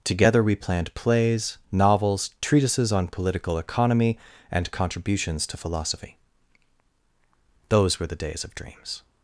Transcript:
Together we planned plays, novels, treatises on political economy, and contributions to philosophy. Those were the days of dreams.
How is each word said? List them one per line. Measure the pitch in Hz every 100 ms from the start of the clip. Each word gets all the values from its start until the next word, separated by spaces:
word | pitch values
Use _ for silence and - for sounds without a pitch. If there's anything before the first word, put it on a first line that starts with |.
Together | - 92 110 117
we | 107
planned | 101 - 90 85
plays, | - 120 117 117 113 - - _
novels, | 95 101 101 104 98 - _
treatises | - 147 131 - 113
on | 101 90
political | - 92 92 - 82
economy, | - - 120 117 117 113 - - _
and | 87 87
contributions | - 90 87 92 101 - 78 -
to | -
philosophy. | - 85 76 - - _ _ _ _ _ _ _ _ _ _ _ _ _ _ _ _
Those | 107 92 -
were | 85
the | 85
days | 78 -
of | -
dreams. | - 60 - - - _ _